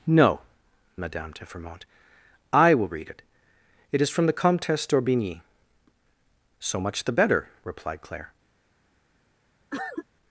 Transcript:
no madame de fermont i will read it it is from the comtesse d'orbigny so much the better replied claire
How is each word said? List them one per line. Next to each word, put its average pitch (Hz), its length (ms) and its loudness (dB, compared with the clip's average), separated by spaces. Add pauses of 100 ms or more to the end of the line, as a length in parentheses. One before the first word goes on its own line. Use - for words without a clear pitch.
no 147 340 6 (540)
madame 82 340 -8
de - 160 -18
fermont 82 400 -16 (640)
i 160 220 8
will 107 140 2
read 78 200 -10
it - 140 -18 (720)
it 139 100 0
is 139 80 0
from 170 160 0
the 160 60 2
comtesse 175 540 0
d'orbigny 120 560 0 (1160)
so - 220 -6
much 101 240 -4
the 127 80 -2
better 120 380 0 (120)
replied 80 400 -10
claire 78 320 -14 (2000)